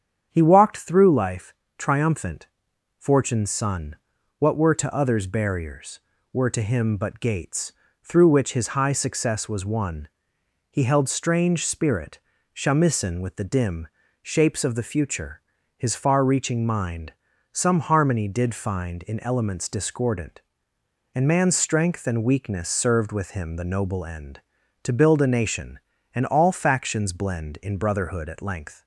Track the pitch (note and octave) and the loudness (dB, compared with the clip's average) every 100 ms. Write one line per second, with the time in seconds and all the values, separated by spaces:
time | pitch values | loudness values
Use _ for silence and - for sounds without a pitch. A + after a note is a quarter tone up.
0 | _ _ _ E3 D#3+ F#3+ G#3 - - F3 | _ _ _ 2 8 8 6 0 0 6
1 | G3 C3+ F#2 F#2 - _ _ - - C#3+ | 6 6 0 -4 -14 _ _ -8 0 2
2 | D#3 D#3 F2+ D#2 - _ _ _ _ _ | 2 0 -4 -8 -14 _ _ _ _ _
3 | - C#3 - A#2 G2+ - G#2+ F2+ D2+ D2+ | 2 2 4 -2 -2 -2 -2 -2 -6 -14
4 | _ _ _ _ D3 C#3+ D#3+ D#3 C#3+ C#3 | _ _ _ _ 0 4 2 2 -2 -2
5 | C3+ A2+ F#2+ A2 G#2 F2+ D#2 C#2 - - | 0 0 0 -2 0 -2 -6 -12 -18 -20
6 | _ _ _ B2 B2+ - G#2 B2 A2+ G#2 | _ _ _ -2 -2 -2 -2 0 0 0
7 | G#2 - A#2+ G2 - - - _ _ _ | -4 -4 -4 -4 -6 -10 -10 _ _ _
8 | - E3+ F3 C#3+ B2 B2+ G#2+ C3+ C3+ C#3 | 0 6 8 6 2 -2 -2 -2 0 0
9 | C3 - A#2+ G#2+ - G#2 F#2+ A2 F#2+ D#2 | -4 -4 -4 -4 -4 -6 -4 -2 -4 -6
10 | D2+ _ _ _ _ _ _ - B2 D3 | -12 _ _ _ _ _ _ -2 2 2
11 | C3+ - E3+ E3+ F3 E3+ - - D#3 G2 | 0 -2 0 2 2 0 -4 -2 0 -2
12 | D2 - _ _ _ - D3+ C#3+ E3+ - | -6 -18 _ _ _ -6 0 2 2 0
13 | F#2+ F2 F#2 - F#2+ C3 A2 E2 D#2+ _ | -4 -4 -6 -6 -2 0 0 -4 -10 _
14 | _ _ - - D#3 - C#3 A#2 A2+ D3+ | _ _ -4 2 2 0 -4 -4 -4 -4
15 | C#3+ - D2 D2 _ _ _ _ A#2+ - | -4 -6 -10 -14 _ _ _ _ -6 -2
16 | C#3 C#3 C3 C3+ - A#2+ A#2 G#2+ F2+ E2 | 2 2 4 2 0 -2 0 -2 -4 -6
17 | D#2+ _ _ _ _ - F3+ F3+ - D#3+ | -12 _ _ _ _ -2 0 0 2 2
18 | C#3+ A#2 G#2 G2 B2 - A2+ F#2+ F2 F2 | 4 0 0 0 -2 -2 -4 -4 -6 -10
19 | - A2 A#2+ B2+ G#2+ F2+ - G#2 - - | -8 -6 -2 -2 -2 -4 -6 -6 -8 -4
20 | B2 F#2 D2+ - _ _ _ _ _ _ | -2 -2 -8 -16 _ _ _ _ _ _
21 | _ B2+ C#3 E3+ F#3 - - D#3+ E3+ - | _ -2 2 2 2 0 0 2 0 -2
22 | - A#2 A2+ C3+ - F#2+ E2+ - B2 A#2 | -4 -2 2 0 0 -6 -4 -2 2 2
23 | G#2 G2+ F#2 G2+ D#2+ E2 F2 F#2+ G2 F#2+ | 0 -6 -6 -6 -6 -6 -4 -2 -2 -4
24 | E2 D#2+ C#2+ C#2 _ _ _ _ - A#2+ | -8 -12 -14 -18 _ _ _ _ -4 4
25 | D#3 D#3 C3+ A#2+ A2 - B1+ C2+ _ _ | 6 6 4 2 0 -4 -10 -18 _ _
26 | _ A#2+ B2+ C#3+ F3 - D3+ C3 - A2 | _ -6 0 2 2 2 0 0 -2 -4
27 | G2+ F2+ G2 F2 D#2 D2 G2+ G2 G#2+ G2+ | -4 -4 -4 -4 -8 -10 -8 -2 -2 -2
28 | F2 F2+ D#2 - G2 F2 D2 - | -4 -6 -10 -10 -10 -10 -12 -20